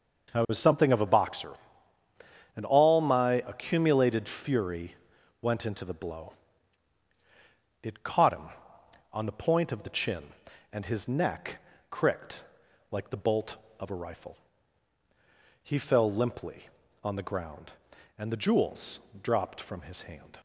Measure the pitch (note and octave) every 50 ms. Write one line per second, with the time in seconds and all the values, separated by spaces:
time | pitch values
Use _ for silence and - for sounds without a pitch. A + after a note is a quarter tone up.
0 | _ _ _ _ _ - - A#2+ A#2 - A2 - - D#3+ D3+ - D#3+ C3+ B2+ G#2+
1 | G#2+ F#2+ - G#2+ F#2 - - - - D#2 - - - - _ _ _ _ _ _
2 | _ _ _ _ - - - - - _ _ A2+ G#2 - C3+ C#3+ D3+ D#3+ D#3+ D#3+
3 | D#3+ C#3+ C3 B2+ B2 B2 B2 B2 - - A2+ - - - F3+ E3 E3 D#3+ D3 C3
4 | C3 B2 A2+ A2+ G#2 - - - - C#3+ C#3 A#2+ G2 F2+ F2 E2+ E2+ F2+ - -
5 | _ _ _ _ _ _ _ _ - A#2 A#2 G#2+ - A2+ G2+ - F#2+ F2+ F2 D#2
6 | F#2 E2+ D#2+ D#2+ D#2+ F#2+ - _ _ _ _ _ _ _ _ _ _ _ _ _
7 | _ _ _ _ _ _ _ - - _ _ _ _ _ _ _ - A2+ G#2+ -
8 | _ - - - E3+ C#3 - D#2 D2 - - - - - - - _ _ - -
9 | _ _ - G#2+ A2 G#2 - - - E3 E3 E3+ E3+ - C3 G#2 - G2 - -
10 | - B2 G2 E2 C#2+ C#2+ - _ _ - - - _ _ - G#2+ G2 F2+ A#2 G#2
11 | - - B2 D3+ F3 A#2 D#2+ - - - - - _ - - _ _ _ - -
12 | - C#3+ - - - - - - - - _ _ _ _ _ _ _ _ - G2
13 | - - - G2 - A2+ G#2+ A2 G#2 - - - _ _ _ - G2 F#2 G2+ F2+
14 | E2+ E2+ E2+ - - - - _ _ _ _ _ _ _ _ _ _ _ _ _
15 | _ _ _ _ _ _ _ _ _ _ _ _ _ - D3 C#3 - - C#3 A#2+
16 | A2+ G#2+ G2 G#2+ B2 B2 - - - E2 D2+ F2+ - - _ _ _ _ _ _
17 | - G#2 G2+ G2 F#2 - G2+ F#2 E2+ D#2+ D2+ - E2 - - _ _ _ - -
18 | - _ _ - G#2+ A2+ A#2 A2 - F#3+ A#3 E3+ G2+ D#2 - - - - - -
19 | - - - G2 - - A#2 G#2 F#2 - - - - - G#2 F2 - D2 - -
20 | - - E2+ C#2 - - - -